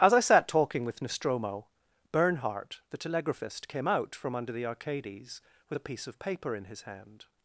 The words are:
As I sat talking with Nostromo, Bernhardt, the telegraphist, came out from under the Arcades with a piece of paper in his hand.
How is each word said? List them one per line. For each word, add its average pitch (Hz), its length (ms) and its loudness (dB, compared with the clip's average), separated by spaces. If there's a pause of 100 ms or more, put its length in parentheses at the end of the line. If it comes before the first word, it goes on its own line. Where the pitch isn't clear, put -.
As 196 120 10
I 247 60 8
sat - 280 8
talking 143 360 2
with 120 160 -6
Nostromo, 113 680 -4 (440)
Bernhardt, 147 680 0 (100)
the - 80 -10
telegraphist, 160 680 -6
came 139 200 -4
out 175 280 0
from 131 180 -6
under 120 180 -4
the 117 140 -6
Arcades 117 760 -8 (280)
with 143 80 -6
a - 120 -8
piece 127 200 -8
of - 140 -14
paper 175 360 -6
in 98 120 -8
his 101 160 -14
hand. 101 420 -16 (200)